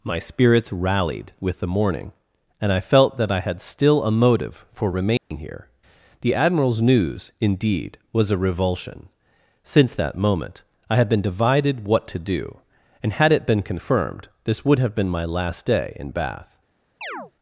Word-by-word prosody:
My - - -4
spirits 120 -4 +3
rallied 95 -2 -2
with 95 -1 -4
the - - -4
morning, 95 -1 -2 0.5
and 105 -2 0
I 95 - +1
felt 135 +5 +5
that 110 -3 0
I 95 - +1
had 90 0 -5
still 145 +4 +3
a 110 - 0
motive 115 +1 +2
for - - -2
remaining 95 - -2
here. 75 - -14 0.5
The 120 - +1
Admiral's 140 -7 +2
news, 115 - +2
indeed, 100 -2 -1 0.2
was 110 -2 +1
a 100 - +2
revulsion; 90 0 -3 0.5
since 140 -5 +4
that - - -3
moment 100 -4 -2 0.3
I - - +1
had 120 -1 +4
been 110 -3 +2
divided 115 +5 +1
what 110 +2 +1
to 90 - -6
do, 80 - -6 0.4
and 110 - -1
had 155 +6 +4
it 155 - +3
been 110 -4 +2
confirmed, 90 -4 -3 0.2
this 110 +3 -1
would 145 -1 +5
have 120 -4 -1
been 100 -4 -1
my 85 -1 -3
last 85 +1 -4
day - - 0
in 70 -2 -10
Bath.' - - -7
105 Hz, 170 wpm, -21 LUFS, 90-120 Hz, 0.5 s, felt